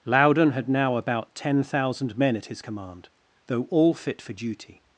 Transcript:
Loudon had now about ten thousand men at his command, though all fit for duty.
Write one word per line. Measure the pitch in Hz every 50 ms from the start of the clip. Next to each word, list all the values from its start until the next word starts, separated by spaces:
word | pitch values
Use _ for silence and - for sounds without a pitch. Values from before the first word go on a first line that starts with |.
| _
Loudon | 117 120 135 143 151 143 156 165 151
had | 113 131 117
now | 127 135 139 139 131 123
about | 117 110 131 120 113 110 _ _
ten | - - 147 139 139 135
thousand | - - 143 135 131 123 - 135 120 101
men | 117 139 135 117
at | 104 -
his | - 107 -
command, | - - 107 107 95 92 90 90 - _ _ _ _ _ _ _ _
though | - 131 120 131 -
all | 185 160 160 165 160
fit | - - 147 - -
for | - - 107
duty. | 95 113 117 107 - - - 98 _ _ _ _